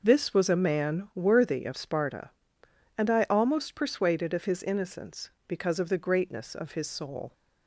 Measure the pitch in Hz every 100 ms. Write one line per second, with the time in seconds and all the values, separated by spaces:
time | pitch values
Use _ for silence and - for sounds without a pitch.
0 | 208 285 - 196 190 180 180 151 147 160
1 | 202 - 180 233 247 131 113 135 - 156
2 | 143 - - _ _ _ _ _ _ -
3 | 214 226 - 208 233 302 - - 285 -
4 | 180 165 170 175 - 180 - 202 185 -
5 | - - - _ - 170 180 165 170 185
6 | 175 185 - 110 - - 160 160 151 -
7 | 143 139 123 _ _ _